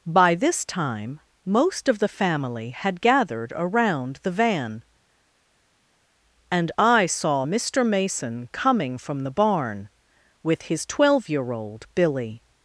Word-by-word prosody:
By 175 +1 +6
this 305 - +1
time 135 - -5 0.3
most 265 - +1
of 255 -6 +3
the 210 - +2
family 135 - -3
had 180 +7 -4
gathered 235 - +2
around 170 - 0
the 190 - -2
van, 160 - -1 1.7
and 170 -2 +1
I 225 -2 +6
saw 145 -5 0
Mister 230 - 0
Mason 165 - -2
coming 220 - +1
from 135 +1 -7
the 135 - -5
barn 135 - 0 0.6
with 160 0 0
his 165 -3 -3
twelve 285 -6 +3
year 140 -5 -3
old 110 -2 -9
Billy. 130 -10 -1
165 Hz, 130 wpm, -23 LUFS, 125-210 Hz, 1.7 s, By